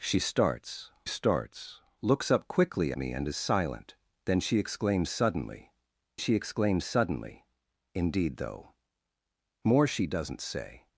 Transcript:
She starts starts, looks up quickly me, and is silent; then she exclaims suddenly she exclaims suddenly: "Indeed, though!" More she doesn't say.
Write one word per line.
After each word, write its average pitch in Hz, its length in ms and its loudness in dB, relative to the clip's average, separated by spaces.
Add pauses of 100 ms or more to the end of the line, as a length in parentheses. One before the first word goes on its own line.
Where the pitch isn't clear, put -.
She - 140 0
starts - 720 0 (120)
starts, - 800 -2 (200)
looks 120 280 2
up - 180 2
quickly 92 460 2
me, 65 180 -4
and 69 140 -2
is 73 100 -4
silent; 78 600 -2 (300)
then 92 120 4
she 107 200 2
exclaims 98 520 0
suddenly 69 640 -2 (440)
she - 200 2
exclaims 101 500 2
suddenly: 62 600 -2 (480)
"Indeed, 85 440 0
though!" 52 360 -10 (920)
More 131 220 6
she 104 220 -2
doesn't 73 340 -6
say. - 460 -10 (100)